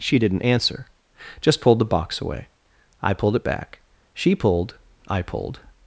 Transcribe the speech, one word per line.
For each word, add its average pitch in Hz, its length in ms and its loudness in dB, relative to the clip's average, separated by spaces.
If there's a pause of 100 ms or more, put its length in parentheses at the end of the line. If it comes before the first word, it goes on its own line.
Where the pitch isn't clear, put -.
She - 180 2
didn't 98 220 0
answer. 123 480 0 (540)
Just - 200 2
pulled 117 180 6
the 113 60 2
box 87 360 -4
away. - 260 -8 (540)
I 98 120 0
pulled 104 220 0
it - 100 -2
back. - 360 -6 (340)
She 190 220 2
pulled. 90 400 0 (320)
I 98 140 -2
pulled. - 380 -8 (260)